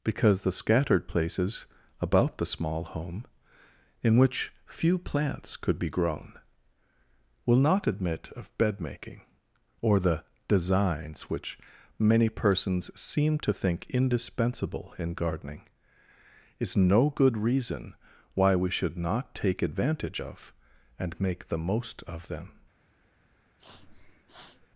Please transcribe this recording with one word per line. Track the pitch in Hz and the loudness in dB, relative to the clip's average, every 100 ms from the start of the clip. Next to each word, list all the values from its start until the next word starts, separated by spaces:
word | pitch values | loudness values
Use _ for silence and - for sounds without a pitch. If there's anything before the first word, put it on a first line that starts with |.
Because | - - 113 98 | -4 2 4 4
the | 95 | 0
scattered | - - 113 143 95 - | -2 2 2 4 0 2
places | 87 82 - 92 - - _ _ _ | -2 0 -2 -2 -4 -10 _ _ _
about | 87 - 80 - | 2 2 2 -2
the | - | -4
small | - 80 80 | -2 -2 -4
home | 85 82 85 90 - _ _ _ - _ _ _ | -6 -8 -8 -10 -12 _ _ _ -20 _ _ _
in | 113 113 | 4 6
which | 131 - - _ | 4 2 -8 _
few | - - 160 180 | -20 -2 0 0
plants | - 143 147 - - - | -2 -2 -2 -6 -10 -4
could | - 85 | -2 -2
be | 87 | -2
grown | 92 85 78 - - _ _ _ _ _ _ _ _ _ _ | 0 0 -2 -10 -20 _ _ _ _ _ _ _ _ _ _
will | - 123 | 2 4
not | 139 196 - | 4 2 0
admit | 98 90 80 - - | -2 -4 -4 -8 -14
of | 110 - | -14 -2
bed | 110 101 | 0 0
making, | 78 82 - 104 - _ _ _ _ _ | -8 -8 -14 -16 -20 _ _ _ _ _
or | 113 101 | 2 4
the | 90 80 - _ - | 4 0 -4 _ 0
"designs" | 98 87 95 98 76 78 78 - | 0 4 2 2 -2 -6 -6 -4
which | 73 - - - - _ _ | -4 -6 -14 -20 -20 _ _
many | 110 113 113 | 4 6 4
persons | - 107 95 - 92 - - | 2 2 2 0 -2 -2 -2
seem | - - 151 156 | 0 2 0 0
to | - | -2
think | - 95 85 - | 0 0 -2 -2
indispensable | 127 131 120 - - 120 123 85 80 - - | 0 2 0 -2 -2 -2 -2 -4 -6 -10 -6
in | 85 | -6
gardening, | 85 85 80 73 76 _ _ _ _ _ _ _ - _ _ | -2 -4 -4 -10 -14 _ _ _ _ _ _ _ -20 _ _
is | 110 101 | 0 4
no | 92 101 147 | 6 6 4
good | 143 131 113 | 4 2 2
reason | 110 131 120 71 71 - _ - _ | 0 0 -2 -6 -8 -18 _ -20 _
why | - 95 | 2 4
we | 92 90 | 4 0
should | - 87 85 | 0 -4 -2
not | 85 107 - | -2 -2 -4
take | - 98 92 | -2 -2 0
advantage | 85 95 127 156 - - | -2 0 -2 -2 -6 -6
of | 67 - - _ _ _ _ - | -10 -12 -20 _ _ _ _ -8
and | 90 85 | -8 -2
make | 95 87 - | -4 -4 -4
the | 82 | -4
most | 85 110 - - | 0 -2 -4 -12
of | - 82 - | -12 -12 -8
them. | 80 87 - _ _ _ _ _ _ _ _ _ _ - - - - - _ _ - - - _ | -10 -10 -20 _ _ _ _ _ _ _ _ _ _ -20 -20 -20 -20 -20 _ _ -20 -20 -20 _